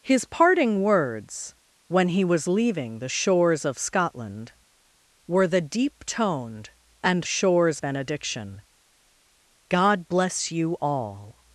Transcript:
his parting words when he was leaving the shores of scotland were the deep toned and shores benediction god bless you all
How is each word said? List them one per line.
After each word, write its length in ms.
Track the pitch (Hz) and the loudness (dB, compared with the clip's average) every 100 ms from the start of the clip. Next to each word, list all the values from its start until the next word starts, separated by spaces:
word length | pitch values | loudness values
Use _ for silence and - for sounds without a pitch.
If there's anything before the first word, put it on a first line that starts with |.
his 220 | - 262 | 2 0
parting 560 | - - 339 359 247 202 | 0 2 4 6 2 0
words 720 | 202 196 135 110 101 - - _ _ _ _ | 2 2 2 -6 -12 -16 -16 _ _ _ _
when 220 | 180 180 | 0 2
he 160 | 180 | 2
was 220 | 180 170 175 | 2 2 2
leaving 500 | 190 233 170 120 113 | 0 0 -2 -8 -8
the 120 | 127 | -8
shores 560 | - - 180 170 160 | -4 2 4 4 2
of 120 | 151 127 | -2 -4
scotland 720 | - 196 170 127 110 101 117 _ _ _ _ _ _ _ - | -4 -2 -2 -4 -12 -12 -14 _ _ _ _ _ _ _ -2
were 180 | 180 | 2
the 160 | 185 180 | 2 2
deep 440 | 147 220 277 _ - | -2 -2 -2 _ -10
toned 640 | - 214 147 117 110 104 _ _ _ | -2 -2 -2 -6 -12 -16 _ _ _
and 200 | 180 180 | 0 0
shores 560 | - - 196 175 170 147 | -2 0 4 4 2 0
benediction 880 | 143 139 131 147 - 123 101 98 _ _ _ _ _ _ _ _ _ _ _ | -4 -4 -4 -6 -6 -8 -10 -14 _ _ _ _ _ _ _ _ _ _ _
god 380 | 180 196 202 165 | 4 4 2 0
bless 420 | 180 185 - - | 0 0 -2 -4
you 260 | 165 165 170 | -2 -2 -2
all 540 | 147 143 107 101 104 - _ | -2 -2 -4 -10 -18 -20 _